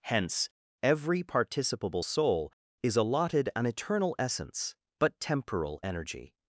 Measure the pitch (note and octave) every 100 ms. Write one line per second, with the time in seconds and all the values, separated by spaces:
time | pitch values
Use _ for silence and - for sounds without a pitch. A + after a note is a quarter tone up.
0 | - A2+ F2 - - _ _ _ B2+ D3+
1 | D3 F3+ F3 C3 A2+ - C3 A2+ G2 F2+
2 | - - D3+ E2+ D2+ _ _ _ B2 A2
3 | A2 C#3 E3+ D3+ B2+ - A#2+ A2+ - G#3
4 | F#3 - B2+ - D#2+ - - - _ _
5 | D#3 _ - C#3+ - F#2+ D2+ D2+ F#2+ F2
6 | D#2 B1+ B1 _